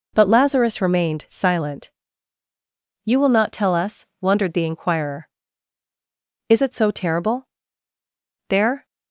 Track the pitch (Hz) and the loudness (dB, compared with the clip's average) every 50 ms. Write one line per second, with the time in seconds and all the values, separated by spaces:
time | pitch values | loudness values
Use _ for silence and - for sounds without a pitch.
0 | _ _ _ 214 214 180 220 240 277 285 - 262 240 233 - - 202 180 180 180 | _ _ _ 2 4 4 4 4 4 2 2 2 0 0 0 -2 0 0 2 0
1 | 175 160 156 151 - _ - - - 180 180 170 151 147 143 - - - _ _ | 0 -2 -4 -6 -8 _ -8 -2 0 0 0 0 -4 -6 -8 -10 -14 -20 _ _
2 | _ _ _ _ _ _ _ _ _ _ _ _ _ _ _ _ _ _ _ _ | _ _ _ _ _ _ _ _ _ _ _ _ _ _ _ _ _ _ _ _
3 | _ 214 240 269 285 269 240 226 220 - - - 208 190 180 170 180 208 - - | _ 0 0 2 2 4 2 2 2 0 -2 -2 0 0 0 0 -2 -4 -8 -14
4 | - _ _ _ 185 190 196 208 202 175 160 175 165 160 160 - - 185 165 160 | -20 _ _ _ -2 0 0 0 0 -2 -2 -2 -2 -2 -4 -4 -2 -2 -2 -2
5 | 151 147 139 143 151 _ _ _ _ _ _ _ _ _ _ _ _ _ _ _ | -2 -6 -8 -10 -12 _ _ _ _ _ _ _ _ _ _ _ _ _ _ _
6 | _ _ _ _ _ _ _ _ _ _ 226 220 269 - - - 226 208 202 - | _ _ _ _ _ _ _ _ _ _ 2 2 2 -4 0 0 -2 0 0 -2
7 | - 170 160 170 170 214 240 262 262 _ _ _ _ _ _ _ _ _ _ _ | -4 -2 -2 -2 -2 -2 -4 -4 _ _ _ _ _ _ _ _ _ _ _ _
8 | _ _ _ _ _ _ _ _ _ _ 190 196 208 233 269 269 _ _ _ _ | _ _ _ _ _ _ _ _ _ _ 0 0 0 0 -2 -4 _ _ _ _
9 | _ _ | _ _